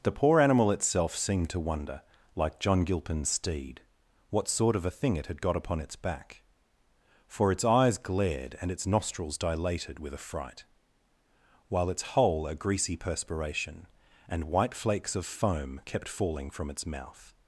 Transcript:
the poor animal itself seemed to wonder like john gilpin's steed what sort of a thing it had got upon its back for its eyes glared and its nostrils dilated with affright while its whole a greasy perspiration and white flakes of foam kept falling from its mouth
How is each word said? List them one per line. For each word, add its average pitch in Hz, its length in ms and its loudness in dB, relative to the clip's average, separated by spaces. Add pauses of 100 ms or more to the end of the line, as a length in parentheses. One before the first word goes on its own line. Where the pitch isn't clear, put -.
the 101 80 4
poor 156 280 6
animal 127 320 8
itself 90 440 0
seemed 90 360 0
to 92 80 -2
wonder 78 420 -4 (340)
like 78 240 0
john 95 260 4
gilpin's 80 440 -2
steed 67 540 -4 (480)
what 101 180 0
sort 113 300 2
of 87 80 -2
a 92 60 0
thing 120 260 0
it 73 100 -6
had 80 140 -8
got 87 160 2
upon 82 240 -2
its - 160 -12
back - 480 -8 (800)
for 101 240 2
its 92 140 0
eyes 120 320 6
glared 80 640 -2
and 92 100 -2
its 90 160 -6
nostrils 92 500 0
dilated 85 600 -4
with 73 140 -8
affright 69 500 -10 (1040)
while 90 220 2
its - 240 -6
whole 80 340 4
a 80 80 -4
greasy 95 400 -2
perspiration 80 920 -6 (420)
and 85 160 -2
white 92 280 2
flakes - 440 -2
of 87 80 -4
foam 71 580 -2
kept - 240 -6
falling 78 420 -4
from 73 220 -6
its - 160 -10
mouth - 460 -10 (160)